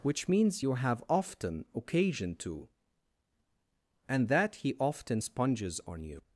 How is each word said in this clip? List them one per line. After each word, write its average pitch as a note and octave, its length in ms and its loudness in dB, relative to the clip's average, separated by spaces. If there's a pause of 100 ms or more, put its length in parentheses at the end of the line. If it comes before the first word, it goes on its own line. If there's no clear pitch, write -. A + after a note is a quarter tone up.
"Which - 260 -2
means G3 360 4
you C3 140 2
have B2 340 0
often G#2 560 -2 (100)
occasion D#3 640 0
to, D2+ 320 -10 (1400)
and C3 200 2
that F#3 280 2
he - 240 -2
often C3+ 420 -2
sponges A2 680 -2
on E2 180 -10
you. D2 180 -12 (120)